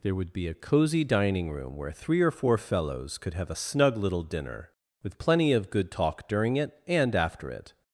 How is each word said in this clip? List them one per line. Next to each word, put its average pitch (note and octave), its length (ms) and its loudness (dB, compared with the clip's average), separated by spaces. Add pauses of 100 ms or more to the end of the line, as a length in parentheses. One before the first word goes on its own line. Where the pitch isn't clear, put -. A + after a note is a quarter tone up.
There G2 140 0
would F#2 180 -4
be F2 140 -4
a E2 80 -4
cozy D#3 480 2
dining G2 480 2
room C2+ 240 -8
where D2 160 -6
three E3 320 0
or E3 80 4
four A#2+ 260 2
fellows C#2+ 640 -4
could F2+ 160 -6
have F2 160 -4
a D#2+ 60 -6
snug C#3 420 2
little F2+ 240 0
dinner, C#2+ 480 -8 (320)
with - 180 -10
plenty E3 340 4
of G#2+ 200 2
good F#2+ 220 0
talk - 360 -2
during A2+ 300 0
it - 300 -4
and C#3+ 280 2
after E2 340 0
it. - 260 -12 (180)